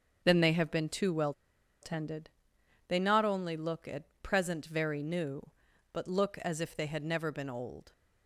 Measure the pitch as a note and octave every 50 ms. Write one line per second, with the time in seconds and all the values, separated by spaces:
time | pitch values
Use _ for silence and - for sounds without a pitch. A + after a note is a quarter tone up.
0 | _ _ _ _ _ F3+ F3 F3 E3 D#3+ D#3+ F3 E3 D3+ - E3 D#3 D3+ - -
1 | G#3 F#3+ E3 D#3 D3+ D3 C#3+ _ _ _ _ _ _ _ _ _ - - E3+ D#3
2 | D#3 D3+ D#3 D#3 D#3+ - _ _ _ _ _ _ _ _ _ _ _ - F3+ F3+
3 | F#3 G3+ G#3+ A3 G#3+ G#3+ G3 F#3+ F3+ E3+ E3 D#3+ D#3 E3 E3 - - - - D3
4 | - _ _ _ - - G#3 F#3+ F3+ E3+ F3 D#3 C#3 D#3+ D#3 D#3+ D#3+ D#3 D3 D3
5 | D3 D#3 E3+ F3+ E3 C#3 C3+ D3 - - _ _ _ _ _ _ _ _ - E3+
6 | - - F#3 F#3+ G3+ G3 - - - F3 E3 D3+ E3 - - - D#3 D3 D#3+ D#3
7 | D3 D#3+ E3 D#3+ D#3+ D#3 C#3+ D3+ C#3 C#3 B2 A#2+ B2 A2+ C#2+ D2+ - - _ _
8 | _ _ _ _ _